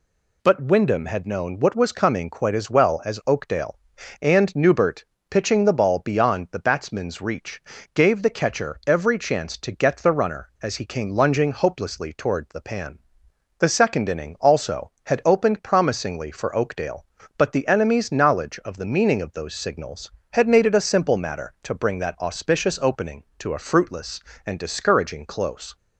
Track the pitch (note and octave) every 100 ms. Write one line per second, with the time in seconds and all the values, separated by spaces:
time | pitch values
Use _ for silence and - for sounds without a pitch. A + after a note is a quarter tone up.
0 | _ _ _ _ F3+ F#3+ C3+ G3+ F3+ F2+
1 | E2 G#2 F#2 G2+ F2 F#2+ E3 A3+ A#3+ -
2 | F#3 G#2 E2+ - A2 G#2+ G#2 B2+ A2+ E2
3 | G#2 G#2+ - C#3 - F2+ C#2 - _ _
4 | - - C#3+ F#3 G3 C#3+ E3+ A#2 F#2 -
5 | _ _ _ G3 - A2 G#3 D3+ G2 F2+
6 | G#2+ G#2 A#2+ F#2+ F2 G2 B2 C#3+ - G#2
7 | F2+ E2+ G2+ G#2+ - - - - - -
8 | E3 G#3+ G#3+ - A#2 - D2+ - - E3+
9 | G3+ A3+ - G#2 D#2+ - - G2+ C3+ -
10 | F3 D#3 F#2+ C#2+ - _ A2 - A2+ C3
11 | G2+ G2+ C#3+ C#3 D3 C3+ F3+ - F#2+ -
12 | D#2+ - B2+ F2+ D#2 D#2 - G#2+ D2+ F2
13 | _ _ _ _ _ _ E3 - A3+ D#3+
14 | G2 E2+ D2+ E2 C#3 D3+ - C#2 - _
15 | - C3 D#3+ G3 A3+ G#3+ - F#3+ E3+ A#2
16 | G2 E2+ D#2 - A#2 A2 A#2+ - D#2 -
17 | _ _ - - C#3+ C3+ C3+ G3+ A3 A#3
18 | A3 C#3 D3 G2+ D2 - - F#2+ F#2+ D3+
19 | A3 A#2 D#2+ E2 D2+ - F#2 D#2 C2+ C#2+
20 | - - _ - A#3 A3+ A3 G3+ - F#3+
21 | C#3 G#2+ E2+ D2+ B1 _ - G2+ A2 F#2
22 | F2 - F2 - - E3 F#3+ - C3+ C3
23 | E2 C#2 _ _ G2 C#2+ - E3 - E2+
24 | - - - - - F2+ E2+ - - E3
25 | E2+ D2+ D2 - F2 B1 - - _